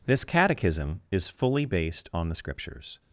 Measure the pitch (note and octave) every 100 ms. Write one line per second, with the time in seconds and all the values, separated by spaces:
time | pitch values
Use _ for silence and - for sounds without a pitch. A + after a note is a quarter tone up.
0 | - C#3 - E3+ F#3+ C3+ F2+ D#2+ C#2+ E2
1 | _ F#2+ - - B2+ C#3 C#3+ F#2 D#2+ -
2 | - E2+ E2 E2 - C#2+ - - - -
3 | _